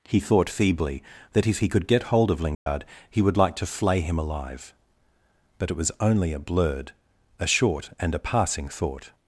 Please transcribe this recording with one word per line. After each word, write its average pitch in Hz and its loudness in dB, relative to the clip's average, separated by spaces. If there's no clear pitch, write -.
He 110 2
thought 92 4
feebly 80 0
that 107 2
if 107 0
he 101 2
could 90 2
get 120 2
hold 113 2
of 78 -2
Lingard 76 -4
he 107 0
would 95 4
like 95 4
to 95 -4
flay 95 0
him 82 -2
alive; 73 -8
but 92 -4
it 87 -4
was 80 -2
only 104 2
a 71 -6
blurred, 73 -2
a 98 -2
short 85 0
and 82 -2
a - -4
passing 82 -2
thought. - -8